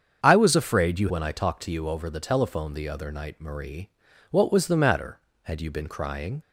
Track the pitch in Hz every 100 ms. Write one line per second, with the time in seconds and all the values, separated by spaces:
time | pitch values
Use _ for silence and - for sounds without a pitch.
0 | _ _ 135 190 208 160 - 104 85 90
1 | 98 87 78 - 92 - - 82 78 80
2 | 82 78 - 131 127 82 78 73 76 71
3 | 73 73 76 - 80 73 69 76 101 _
4 | _ _ _ 175 214 202 - 165 139 87
5 | 65 - _ _ - 80 80 76 78 -
6 | 73 71 80 143 _